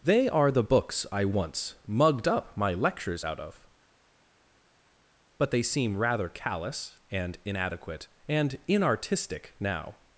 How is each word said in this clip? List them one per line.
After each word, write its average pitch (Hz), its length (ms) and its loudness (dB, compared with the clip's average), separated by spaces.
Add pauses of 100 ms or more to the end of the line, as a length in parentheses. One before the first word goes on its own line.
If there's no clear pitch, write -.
They 226 240 6
are 143 240 4
the 127 120 4
books - 500 2
I 101 140 2
once 95 500 -2 (100)
mugged 131 440 2
up - 280 -2
my 101 160 2
lectures 95 520 -2
out 78 160 -6
of, 76 280 -14 (1700)
but 139 140 0
they 120 120 2
seem 113 320 0
rather 110 320 0
callous 95 720 -8 (100)
and 90 360 -4
inadequate 92 640 -6 (180)
and 147 400 0
inartistic - 920 -2
now. 95 380 -4 (180)